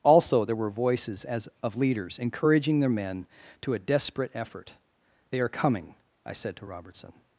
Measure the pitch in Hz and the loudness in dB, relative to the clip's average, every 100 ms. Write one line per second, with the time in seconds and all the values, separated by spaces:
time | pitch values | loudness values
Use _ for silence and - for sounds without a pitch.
0 | 143 165 - 127 101 113 107 104 123 123 | 8 8 6 2 2 -2 -4 -2 0 0
1 | - 95 135 117 - _ 117 104 135 113 | -4 -8 -6 -6 -6 _ -6 0 0 0
2 | 87 - 120 - 151 156 147 151 135 110 | -4 -6 -6 0 4 4 4 2 2 0
3 | 98 95 87 - - - - 110 95 143 | -4 -8 -10 -20 -20 -10 -6 -4 0 -2
4 | - - 131 117 113 90 - - _ _ | -2 -6 -6 -6 -10 -12 -18 -20 _ _
5 | _ _ _ 127 120 - 151 104 78 - | _ _ _ -2 -2 2 0 0 -4 -20
6 | _ _ - 101 107 92 98 90 90 - | _ _ -14 -8 -8 -10 -14 -14 -14 -18
7 | - _ _ | -18 _ _